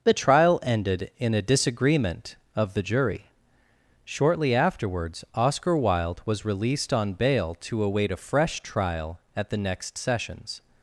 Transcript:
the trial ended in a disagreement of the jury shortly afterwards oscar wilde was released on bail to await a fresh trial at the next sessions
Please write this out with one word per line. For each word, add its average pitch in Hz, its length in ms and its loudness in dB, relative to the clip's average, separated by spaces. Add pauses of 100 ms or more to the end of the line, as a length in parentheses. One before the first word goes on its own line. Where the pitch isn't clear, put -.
the 226 120 4
trial 165 480 6
ended 95 560 -2
in 113 160 0
a 104 80 0
disagreement 127 920 0 (200)
of 104 180 0
the 104 80 0
jury 107 460 -2 (760)
shortly 151 520 0
afterwards 92 680 -2 (120)
oscar 143 420 0
wilde 90 480 0
was 107 200 -4
released 110 480 -2
on 104 220 -2
bail 110 480 0
to 110 200 -4
await 101 300 0
a 87 40 -4
fresh - 440 -2
trial 85 580 -4 (160)
at 104 160 -4
the 107 60 -2
next 98 420 -6
sessions - 600 -6 (220)